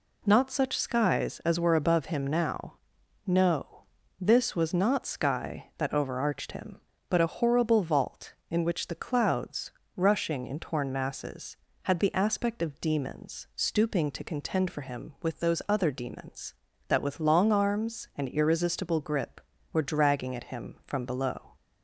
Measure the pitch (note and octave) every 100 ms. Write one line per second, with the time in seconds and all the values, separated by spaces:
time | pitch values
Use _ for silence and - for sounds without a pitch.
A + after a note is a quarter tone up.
0 | _ _ G3+ G#3+ C4 - C4 - - A#3+
1 | G3+ B2+ B2+ - E3 E3 E3+ D#3+ D3+ E3
2 | - D#3 C#3 D#3+ D3+ - - - _ _
3 | _ _ - F3+ F#3 D#3 - - _ _
4 | _ _ F3+ A#3+ - E3+ D#3+ F3 G#3 C4+
5 | - - C#3+ B2+ C#3+ - - - D3+ D3
6 | C3+ B2+ D3 - - - - - _ _
7 | _ F3 E3 - A#3+ A#3+ A3+ A3+ D#3+ D3
8 | - _ - - _ E3+ E3+ E3+ - F3
9 | - B3 G#3 B2 - - - _ _ -
10 | F#3+ G#3 - C#3 B2 C#3+ - D#3 C3+ C3+
11 | C3 - - - - - _ _ - F3+
12 | G3 - G#3 - A#3+ A3+ E3 - D#3 D#3
13 | B2+ - - - - - - - A3+ F#3+
14 | D3+ - - D3 - F#3 F#3 - C3+ B2
15 | A#2 - E3 - E3+ E3 - G#3 F3+ E3
16 | B2 - - - - _ _ _ _ C3+
17 | C#3 - D#3 D#3+ G#3+ G#3 G3+ G#3 A3+ -
18 | - - C#3 - D3+ D#3+ F3 - E3 D#3+
19 | D3 D3 - - _ _ _ D#3+ C#3 D3+
20 | D3 C#3+ B2+ B2+ - B2 A#2 - - C#3
21 | B2+ B2+ C3 - - _ _ _